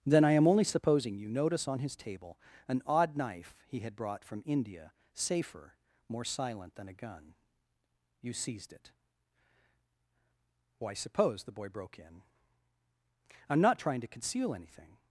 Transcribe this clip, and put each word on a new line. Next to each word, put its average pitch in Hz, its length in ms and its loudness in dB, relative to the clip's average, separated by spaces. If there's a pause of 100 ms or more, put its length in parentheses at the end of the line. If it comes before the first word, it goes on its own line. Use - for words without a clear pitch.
Then 151 180 8
I 151 80 8
am 151 160 8
only 196 160 6
supposing 139 540 2
you 104 120 -8
notice 151 380 -2
on 135 120 -4
his 135 160 -6
table 92 440 -14 (280)
an 131 180 0
odd 156 300 2
knife 107 520 -6
he 123 140 -6
had 107 140 -8
brought 104 280 -6
from 107 220 -10
India 104 480 -4 (200)
safer - 640 -4 (340)
more 117 160 -6
silent 110 500 -6
than 98 140 -12
a 95 40 -14
gun. 87 420 -16 (880)
You 120 120 -8
seized 107 400 -8
it" - 180 -20 (1900)
"Why 104 140 -6
suppose?" 123 500 0
the - 80 -14
boy 104 180 -10
broke 92 300 -12
in. 82 240 -20 (1200)
"I'm 147 140 4
not 226 160 6
trying 131 240 -2
to 117 60 -10
conceal 233 460 -4
anything. 85 440 -14 (120)